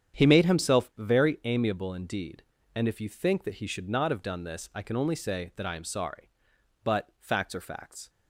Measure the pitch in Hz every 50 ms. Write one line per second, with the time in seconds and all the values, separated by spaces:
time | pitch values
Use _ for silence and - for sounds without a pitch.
0 | _ _ - - 143 143 147 165 175 175 185 160 - - 131 123 - - _ -
1 | 110 101 120 127 143 156 147 - - 117 120 120 120 110 98 90 95 92 92 90
2 | 92 87 104 101 87 76 - - _ _ _ _ _ _ _ 113 113 113 107 -
3 | 107 104 - - - 180 196 190 - - 98 - 110 95 - - 92 92 110 127
4 | 147 165 139 98 - 101 92 90 87 82 82 85 - - - 104 104 - 110 120
5 | 139 160 160 - - 110 95 90 87 87 _ - 98 92 85 80 82 - - 104
6 | 90 76 - - _ _ _ _ _ _ _ _ _ _ _ _ _ 110 110 101
7 | - _ _ _ _ - 117 101 95 _ - 90 - - - - - _ - -
8 | - _ _ _ _